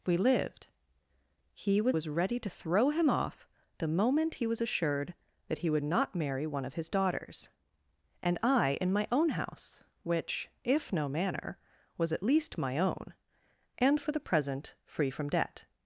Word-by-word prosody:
We 175 -2 +3
lived, 255 +8 +2 0.9
he 200 0 +1
with 245 +4 +3
was 160 0 -1
ready 180 +10 0
to 210 - -4
throw 190 - +2
him 310 0 +3
off - - -1 0.3
the 160 - -1
moment 255 - +2
he 235 - -1
was 230 0 -1
assured 160 -8 0 0.3
that - - -3
he 170 - 0
would 155 -1 +2
not 190 - +1
marry 145 -4 -1
one 140 -4 -3
of 130 - -7
his 165 -1 -4
daughters, 195 -2 -1 0.7
and 175 0 +1
I 235 - +4
in 185 0 +2
my 205 +2 +2
own 305 +6 +4
house, - - -5 0.2
which, 170 -1 -2 0.2
if 275 +5 +1
no 155 -6 0
manor, 170 +7 -2 0.4
was 165 -1 0
at 160 - -2
least 295 +8 +3
my 135 +2 -1
own, 190 +1 -1 0.7
and 275 +3 +5
for 300 - -2
the 305 - -1
present 145 - -1
free 140 -4 -1
from 145 +2 -4
debt. - - -1
180 Hz, 175 wpm, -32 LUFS, 155-240 Hz, 0.9 s, and